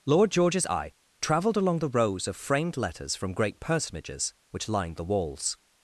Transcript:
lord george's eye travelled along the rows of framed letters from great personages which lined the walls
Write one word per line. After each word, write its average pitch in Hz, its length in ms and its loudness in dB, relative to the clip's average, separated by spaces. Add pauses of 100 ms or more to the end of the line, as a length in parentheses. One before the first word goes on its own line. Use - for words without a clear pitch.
lord 175 240 6
george's 175 340 4
eye 78 300 -2 (260)
travelled 190 380 2
along 180 220 2
the 151 100 0
rows 110 360 2
of 98 80 -4
framed 151 440 -2
letters 85 380 -4
from 95 180 -4
great 104 260 -2
personages - 720 -4 (180)
which - 200 -6
lined 90 260 -2
the 82 80 -6
walls 85 540 -2 (260)